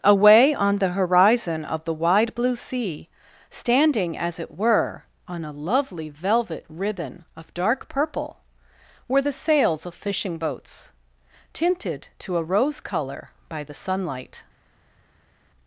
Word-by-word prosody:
Away 210 +8 +8
on 200 -2 +1
the 190 -1 0
horizon 185 -2 +4
of 160 +1 -5
the 165 - -1
wide 180 +8 +2
blue 245 +1 0
sea, 230 -11 -5 0.4
standing 240 - +2
as 170 0 -4
it 165 - -9
were 220 +2 +1 0.2
on 175 -3 -7
a 150 - -8
lovely 170 - -2
velvet 185 +5 -1
ribbon 170 -3 -5
of 160 - -16
dark 215 +9 -1
purple, 295 +3 -3 0.7
were 270 +2 +3
the 285 -1 -2
sails 280 - +2
of 175 - -8
fishing 190 -3 -4
boats, 155 -5 -7 0.6
tinted 355 +3 -2
to 180 -3 -4
a 165 - 0
rose 210 - +1
colour 140 -2 -5 0.2
by 155 -2 -6
the 145 0 -13
sunlight. 180 -9 -5
190 Hz, 135 wpm, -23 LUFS, 165-235 Hz, 0.7 s, Away